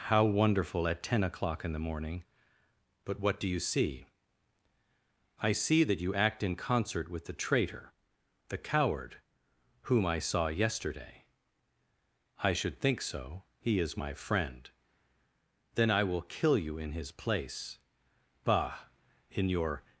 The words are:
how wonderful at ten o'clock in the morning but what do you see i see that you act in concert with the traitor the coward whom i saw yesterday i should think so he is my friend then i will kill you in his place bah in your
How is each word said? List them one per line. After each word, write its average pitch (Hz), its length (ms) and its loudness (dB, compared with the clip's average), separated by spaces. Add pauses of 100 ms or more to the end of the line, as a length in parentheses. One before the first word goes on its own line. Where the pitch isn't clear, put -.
how 110 200 6
wonderful 98 640 4
at 85 140 -2
ten 110 200 2
o'clock 85 400 -2
in 85 80 -4
the 78 140 -4
morning 80 400 -4 (800)
but - 160 -6
what 101 180 2
do 101 80 -2
you 90 120 0
see 78 480 -2 (1300)
i 110 120 2
see 160 320 2
that 101 160 2
you 90 160 -2
act 107 260 2
in 90 140 0
concert 107 520 -2
with 85 180 -8
the 82 120 -8
traitor - 560 -2 (560)
the 98 80 -6
coward 85 640 -2 (600)
whom 110 240 2
i 82 100 0
saw 82 300 0
yesterday 80 800 -4 (1120)
i 98 120 2
should - 280 -2
think 135 200 0
so 73 440 -10 (160)
he 107 200 2
is 80 160 -2
my 71 200 -6
friend 69 560 -4 (1040)
then 113 160 4
i 104 120 4
will 90 200 0
kill 151 340 2
you 78 220 -2
in 78 140 -4
his 80 180 -6
place - 680 -6 (680)
bah 87 420 0 (440)
in 95 200 0
your 82 340 0 (180)